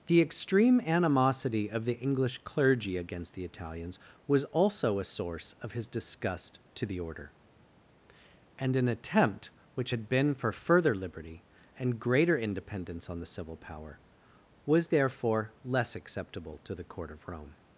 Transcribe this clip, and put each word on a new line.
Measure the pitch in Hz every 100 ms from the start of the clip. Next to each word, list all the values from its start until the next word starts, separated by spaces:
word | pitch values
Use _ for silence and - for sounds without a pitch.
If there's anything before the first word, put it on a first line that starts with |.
| -
The | 170
extreme | 160 - - 190 240 247
animosity | 160 170 170 135 131 131 127 110 104
of | 110
the | 113 120
English | 131 131 127 -
clergy | - - 135 127 101 90
against | 87 87 85
the | -
Italians | 87 - 82 82 87 - - - -
was | 139
also | 147 160 202 151 123 98
a |
source | 92 - 87 82 - -
of | 107
his | 113 110
disgust | 117 - - 107 87 - - _
to | - 101
the | 90
order; | 85 78 - _ _ _ _ _ _ _ _ - - _ _ -
and | 131
an | 131 123
attempt | 113 - 190 135 - - _ _
which | - 120
had | 120 107
been | 131 143
for | 131 113
further | - - 175 160
liberty | 101 90 82 80 82 _ _ _ -
and | 127 117
greater | 117 127 170 151
independence | 110 95 - 101 87 85 -
on | 85
the | 85
civil | - 80 80
power, | - 78 78 71 _ _ _ _ _ _
was | - 160 165
therefore | 156 135 - 117 110 107 -
less | 127 127 113 -
acceptable | - - 90 98 80 76
to | - 90
the |
court | 85 - 78
of | 78 -
Rome. | 82 73 78 _